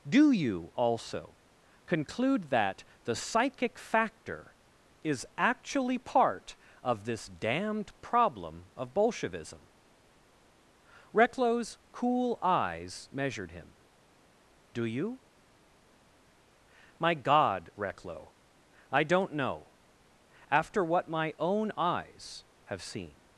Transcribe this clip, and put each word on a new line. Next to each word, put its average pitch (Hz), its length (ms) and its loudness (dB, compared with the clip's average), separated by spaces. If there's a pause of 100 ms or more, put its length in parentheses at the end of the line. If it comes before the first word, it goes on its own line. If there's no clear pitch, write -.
"Do 285 240 8
you, 107 420 0
also, 117 640 -2 (480)
conclude 226 600 0
that 113 380 0 (200)
the 117 120 -2
psychic - 640 -2
factor - 760 -4 (480)
is 147 240 -2 (100)
actually 247 640 0
part - 580 0 (240)
of 113 220 -2
this 113 240 -6
damned 165 760 -4
problem 92 760 -2
of 123 200 -8
Bolshevism?" 110 760 -2 (1400)
Recklow's 233 640 2 (140)
cool 247 500 -2
eyes 92 680 -2
measured 113 400 -6
him: 85 260 -18 (960)
"Do 117 120 -2
you?" 156 340 -4 (1800)
"My 170 160 4
God, 127 640 4
Recklow, 90 580 -8 (580)
I 139 120 4
don't 180 300 2
know, 113 400 -4 (760)
after 160 340 2
what 165 260 0
my 160 280 -4
own 208 380 0
eyes - 680 -4 (200)
have 95 180 -8
seen." 85 420 -12 (120)